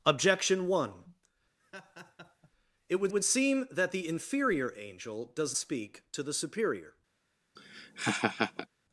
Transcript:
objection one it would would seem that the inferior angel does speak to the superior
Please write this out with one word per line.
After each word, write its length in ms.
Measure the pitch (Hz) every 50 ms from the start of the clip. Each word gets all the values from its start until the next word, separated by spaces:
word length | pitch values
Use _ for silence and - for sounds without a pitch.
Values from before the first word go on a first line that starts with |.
| _
objection 640 | 156 147 123 - 190 190 185 - - 190 190 185
one 460 | 175 190 175 135 107 90 90 - - - _ _ _ _ _ _ _ _ _ _ _ - 190 - _ _ 175 170 - _ - 165 - _ _ _ _ _ _ _ _ _ _ _ _
it 80 | 180
would 160 | 190 196 190
would 160 | 202 202 190
seem 440 | - - 254 269 277 269 269 254 -
that 180 | 156 165 185 180
the 180 | 185 190 175
inferior 640 | 160 165 160 - - - 277 277 254 185 139 131 120 -
angel 480 | 104 104 104 92 90 - 117 107 110 120
does 300 | 120 _ - 156 135 127
speak 460 | - - - 160 120 104 101 - - _ _
to 100 | - -
the 100 | 135 143
superior 640 | 143 - - 151 - - 226 180 117 92 78 - _ _ _ _ _ _ _ _ _ _ _ _ _ - - - - - - - - - - 110 - - - 107 - - 117 - - - - _ _ _ _ _